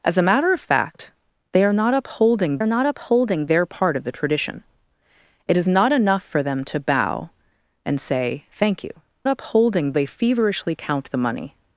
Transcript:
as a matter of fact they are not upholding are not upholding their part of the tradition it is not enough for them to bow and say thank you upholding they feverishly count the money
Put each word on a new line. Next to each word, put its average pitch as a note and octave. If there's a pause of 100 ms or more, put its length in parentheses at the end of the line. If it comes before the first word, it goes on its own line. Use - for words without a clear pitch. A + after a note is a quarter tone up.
as F3
a F3+
matter B3+
of F#4
fact - (400)
they F#3+
are G3+
not G#3+
upholding A3
are A3
not A#3
upholding A#3
their E3
part F3
of C3+
the C3
tradition - (840)
it F3+
is F3
not F#3+
enough G3+
for -
them C3+
to -
bow C3 (540)
and C#3+
say B2+
thank G#3
you - (380)
upholding A3
they C#3+
feverishly A3
count -
the C3
money B2 (220)